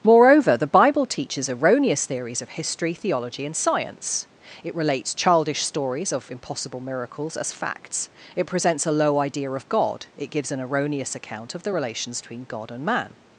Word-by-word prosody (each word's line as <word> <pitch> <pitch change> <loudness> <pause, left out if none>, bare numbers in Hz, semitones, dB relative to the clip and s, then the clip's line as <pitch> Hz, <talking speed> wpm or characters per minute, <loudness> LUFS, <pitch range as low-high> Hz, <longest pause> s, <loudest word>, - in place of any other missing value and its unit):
Moreover, 245 +6 +9
the 150 - -1
Bible 280 - +6
teaches 140 - -3
erroneous 160 - +4
theories 125 -3 -5
of - - -12
history, 165 +1 -3
theology, 135 - -4
and 150 +2 -7
science. 330 - -1 0.4
It - - -7
relates 150 -5 -1
childish 160 -5 +3
stories 145 +5 -2
of 120 -2 -6
impossible 125 0 -8
miracles 130 +4 -7
as - - -3
facts. - - -5 0.3
It 180 - 0
presents 175 -3 +1
a 160 - 0
low 150 -1 +3
idea 140 -1 -3
of 135 -1 -7
God. 220 -1 0
It 145 - -9
gives 150 -3 -3
an 140 -2 -4
erroneous 140 0 -2
account 115 0 -11
of 175 - -10
the 205 - -3
relations 120 - -4
between 120 +2 -14
God 110 +2 -9
and 120 +3 -10
man. - - -1
145 Hz, 175 wpm, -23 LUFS, 130-170 Hz, 0.4 s, Moreover